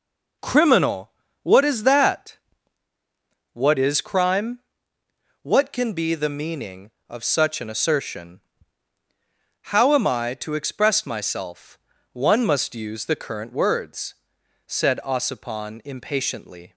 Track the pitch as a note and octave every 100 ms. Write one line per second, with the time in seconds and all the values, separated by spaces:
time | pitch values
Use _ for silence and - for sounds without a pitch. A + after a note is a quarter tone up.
0 | _ _ _ _ - C#4 D#4+ A3 C3+ G2
1 | G2+ _ _ _ E3 A#3 C#4+ A#3 A3 C#4
2 | G#3+ - - - _ _ _ _ _ _
3 | _ _ _ _ _ A#2+ C3+ D3 C3+ D3
4 | - F#3+ F3+ F#3+ A3 B3 _ _ _ _
5 | _ _ _ _ C#3 A3+ D4 - A#3+ E3
6 | D#3+ D#3+ D3 C#3+ D#3 D#3+ G2+ F#2 G2+ _
7 | _ A#2+ - - D#3 - A2 G#2+ - D3
8 | - F#2 E2+ F2+ _ _ _ _ _ _
9 | _ _ _ _ _ _ - G3+ C4 D4
10 | F3 B2 A#2+ C3+ - D3+ - - G#3+ -
11 | C#3 A2 - A2 F#2 F2 - - _ _
12 | _ B2 C#3 A#3 A3 C#3 - A#2 G#2+ A2
13 | - D#3 - G#2+ A#2 B2 G3 C3+ D#2+ -
14 | - _ _ _ _ _ _ - D3 B2+
15 | C3+ B2+ - A#2 - A2 G#2+ A2 C#3 C3
16 | - C#3 - A2+ F2 F2+ F2